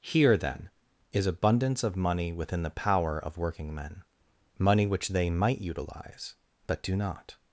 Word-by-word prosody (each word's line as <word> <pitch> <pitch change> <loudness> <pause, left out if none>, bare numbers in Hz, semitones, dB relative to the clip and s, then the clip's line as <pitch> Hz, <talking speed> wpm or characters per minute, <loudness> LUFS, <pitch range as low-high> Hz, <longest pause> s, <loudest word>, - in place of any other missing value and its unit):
Here, 150 -9 +6
then, - - -5 0.4
is 100 -1 +1
abundance 120 +8 +2
of 110 -5 -1
money 90 -2 -1
within 85 +1 -4
the 80 -1 -6
power 85 -7 +1
of 75 +2 -9
working 85 -3 -5
men, 75 +6 -11 0.5
money 100 +2 +5
which 100 +1 -1
they 90 -2 +1
might 105 +10 +1
utilize, 85 -5 -9 0.3
but - - -2
do 95 0 -2
not. 95 -3 -5
95 Hz, 160 wpm, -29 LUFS, 85-105 Hz, 0.5 s, Here